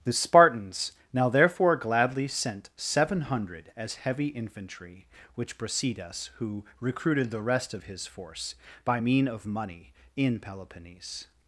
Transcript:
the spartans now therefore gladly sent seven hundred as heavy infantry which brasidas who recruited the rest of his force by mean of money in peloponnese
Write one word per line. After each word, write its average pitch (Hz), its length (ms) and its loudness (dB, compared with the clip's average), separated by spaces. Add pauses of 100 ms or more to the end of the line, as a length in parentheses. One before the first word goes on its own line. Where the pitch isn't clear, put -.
the 117 100 0
spartans 117 800 6 (200)
now 127 160 2
therefore 170 460 4
gladly 127 520 0
sent 107 500 -6
seven 160 440 0
hundred 104 540 -6
as 113 200 -8
heavy 139 320 -2
infantry 98 800 -10 (280)
which - 220 -8
brasidas 101 800 -6
who 104 260 -6 (160)
recruited 131 520 -2
the 110 100 -6
rest 123 320 -2
of 98 120 -12
his 95 200 -12
force - 500 -14 (300)
by 120 160 2
mean 131 280 4
of 113 180 -6
money 101 480 -8 (240)
in 131 220 0
peloponnese 90 920 -14 (180)